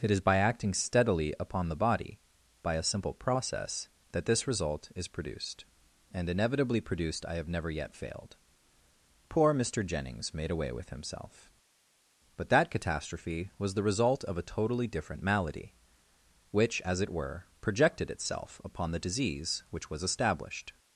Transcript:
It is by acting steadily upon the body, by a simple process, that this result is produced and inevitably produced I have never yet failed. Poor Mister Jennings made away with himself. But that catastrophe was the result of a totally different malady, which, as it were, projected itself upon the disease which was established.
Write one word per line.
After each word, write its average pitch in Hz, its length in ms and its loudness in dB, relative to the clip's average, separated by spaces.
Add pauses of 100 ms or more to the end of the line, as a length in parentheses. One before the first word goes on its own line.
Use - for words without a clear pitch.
It 107 80 0
is 101 100 6
by 95 180 4
acting 104 360 2
steadily 92 640 2
upon 87 300 -2
the 80 60 -2
body, 104 440 0 (440)
by 85 100 0
a 80 100 0
simple 95 300 -2
process, - 760 -2 (260)
that 87 120 -2
this 113 220 2
result 85 480 -2
is 90 120 -6
produced - 580 -10 (480)
and 87 140 -2
inevitably 117 540 2
produced 82 440 -2
I 85 100 -4
have 80 120 -4
never 82 240 -2
yet 76 240 -6
failed. - 400 -12 (920)
Poor 151 240 6
Mister 123 300 0
Jennings 67 500 -4
made 80 180 -2
away 76 200 0
with 60 180 -8
himself. - 640 -12 (840)
But 85 140 -6
that 151 220 6
catastrophe 82 880 -4
was 98 160 -2
the 104 80 2
result 113 420 4
of 90 120 -4
a 87 100 -6
totally 120 400 0
different 76 360 -6
malady, 95 520 0 (720)
which, 110 320 4
as 90 180 0
it 104 100 0
were, 73 360 -4 (160)
projected 120 480 4
itself - 560 -8
upon 87 260 -4
the 82 80 -2
disease 90 720 -2
which - 220 -8
was 76 100 -4
established. - 720 -2 (220)